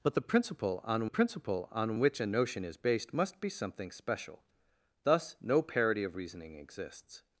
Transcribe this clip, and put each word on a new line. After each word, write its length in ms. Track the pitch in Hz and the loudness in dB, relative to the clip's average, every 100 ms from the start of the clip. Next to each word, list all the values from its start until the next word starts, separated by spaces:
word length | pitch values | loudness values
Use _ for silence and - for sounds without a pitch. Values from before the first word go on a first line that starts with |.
But 120 | 147 | 2
the 60 | 139 | 0
principle 600 | - 233 - 185 101 92 | 2 2 2 -2 -2 -2
on 280 | 110 113 110 | 0 0 2
principle 640 | - 233 165 113 92 - | 2 2 0 -2 -2 -2
on 280 | 113 110 110 | -2 -2 2
which 220 | 139 - | 2 2
a 60 | 107 | 0
notion 380 | 110 123 - | 0 0 -2
is 120 | 90 80 | -8 -2
based 360 | 123 113 - | 0 0 -2
must 280 | 147 190 - | -2 -2 -4
be 80 | 202 | -8
something 420 | - 98 - 92 | -6 -8 -6 -10
special; 540 | - - - - - _ _ _ _ _ _ | -8 -6 -4 -6 -16 _ _ _ _ _ _
thus 320 | 139 165 - - | 2 2 2 -10
no 200 | 107 147 | 2 2
parity 440 | 151 123 113 104 | 4 2 2 2
of 100 | 98 | -2
reasoning 400 | 87 87 85 80 | -4 -8 -10 -14
exists. 720 | 78 71 - 82 - _ - _ _ | -16 -14 -10 -10 -12 _ -20 _ _